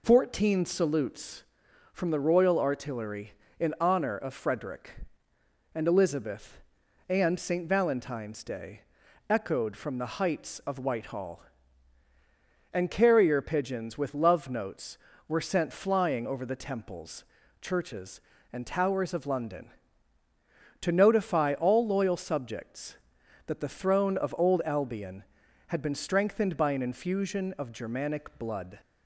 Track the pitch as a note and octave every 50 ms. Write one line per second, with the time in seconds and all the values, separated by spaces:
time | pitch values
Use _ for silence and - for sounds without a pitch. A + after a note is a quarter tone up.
0 | - - A#3 B3+ C#4+ - - - G#3 G#3+ G3 F#3 F3 - - - F3 D3+ D3+ D#3+
1 | C#3 A2+ - - - - - - - _ _ _ _ _ _ - _ - _ -
2 | F#3 E3+ D#3 D3 C3+ D#3 E3 F3+ F#3 F3+ F3 D3+ A#2+ C#3 C#3+ C#3 - D3+ C3+ A#2+
3 | A2 G#2+ G#2 G#2 G#2 G2+ - _ _ _ _ _ E3 D#3 - - E3 F3 F#3+ F#3
4 | D3+ A#2+ G2+ F#2+ - C3+ - - - D#3 C3 G#2+ - F#2+ E2+ - - - - -
5 | - - - _ _ _ _ _ _ _ _ _ _ _ _ D#3+ D#3 E3+ F3 G3
6 | G3 F3 D3+ C#3 G#2 A2 G2+ - - - - - - _ _ _ _ _ _ _
7 | _ - F#3 F#3+ F#3 E3 F3+ E3+ - - F3 F3+ E3+ D#3 F#3+ G3 F#3+ D#3+ C3+ B2
8 | - - B2 A2+ G#2+ G#2 A2 - - - G#2 F#2 F2+ F2+ G#2 - _ _ _ _
9 | _ - _ _ _ - G#3 A3 A3 - D#3+ B2+ A2+ A2 G2+ - - D3+ C3 B2
10 | B2 B2 - - G3 F3+ D3+ - - - - - _ D3 C3+ C3+ B2+ C3 B2 A2+
11 | G#2 - - G#2 F#2+ E2+ E2+ - - - _ _ _ _ _ _ _ _ _ _
12 | _ _ _ _ _ _ _ _ _ _ _ _ _ _ - F3+ F3+ F3 - F#3
13 | A3+ A#3+ A#3 A3+ G3+ D#3+ D3+ C#3 - - D#3+ D3 B2+ B2 C3 A#2 A2+ A2+ - -
14 | C#3+ B2+ - C#3+ D#3 E3+ F3 E3 - C3+ B2 A#2 G2+ G2 - - - - - _
15 | _ - - - _ - D#3 E3 - - - F#3 D#3+ - - - - F#3+ F#3+ F#3+
16 | F3+ E3 C3+ A#2 A#2 A#2 C3+ B2 B2+ A#2 C3 - - - C3+ A2+ G#2 - G2 E2+
17 | D#2+ - - - - _ _ _ _ _ _ _ - - F#3 F3+ E3 - B2+ G2
18 | F#2 F#2+ - - _ _ _ _ _ _ - B2 B2 - - F3+ F#3 G3 G3 F#3+
19 | F#3 - - D#3+ - C#3 C3+ B2+ A#2 G#2+ F#2 E2 E2 - - _ _ _ _ _
20 | _ _ _ _ _ _ _ _ _ _ _ _ - - _ _ - F3 E3+ F3
21 | G3 G#3+ A3 A3 F#3 - F#3+ D#3+ D3+ C#3+ C#3+ - D#3+ F#3 G#3+ A#3 A#3+ G#3+ G3 G3
22 | G3 F#3 F3+ - - - E3+ D3 B2+ A2+ A2 F2+ - _ _ - - - - -
23 | _ _ _ _ _ _ - - _ - D#3 - - C#3 - - - F#3+ F#3+ G3
24 | G3+ G3 F#3+ - - B2+ - - F3 F#3 F#3 E3+ - D#3 D3 D3 C#3+ A#2+ A#2 G#2+
25 | G2+ F#2 F#2+ G2 - _ _ _ _ _ _ _ _ - - D#3 C3 D3 C#3+ -
26 | - - F#3 G3 G#3 G3+ - - G#3 F#3+ D#3+ C3+ D#3 C#3+ C#3+ C3+ B2+ B2 B2+ -
27 | - F3+ F#3 G3 G3 F#3 - G3 F#3+ F#3+ F#3 - C#3+ A#2+ A2 - B2 A2 A#2 C3
28 | C#3+ D3 D3+ D3 - - _ - A#2+ A2+ A2 G2 F2+ F2+ F2 - _ _ _ _
29 | _